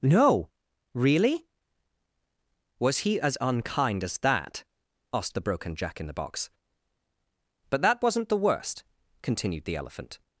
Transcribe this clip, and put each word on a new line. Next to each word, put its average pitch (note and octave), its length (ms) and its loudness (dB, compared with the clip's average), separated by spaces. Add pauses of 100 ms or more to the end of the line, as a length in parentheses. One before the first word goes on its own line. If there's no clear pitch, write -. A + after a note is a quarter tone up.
"No! D3 480 4 (440)
Really? E3 520 2 (1300)
Was C3+ 200 0
he G#3 200 0
as C#3 200 0
unkind A#2+ 640 0
as F#2 160 -6
that?" A#2+ 440 0 (500)
asked A2 220 -4
the F#2+ 120 -2
broken F2 280 -4
Jack E2+ 240 -8
in D#2+ 80 -8
the D2 120 -8
Box. - 300 -8 (1200)
"But C#3 140 0
that A#3 180 2
wasn't A3+ 280 0
the G#3 140 0
worst," - 400 -2 (380)
continued F#2 440 -4
the E2+ 100 -4
Elephant. C2 420 -12 (240)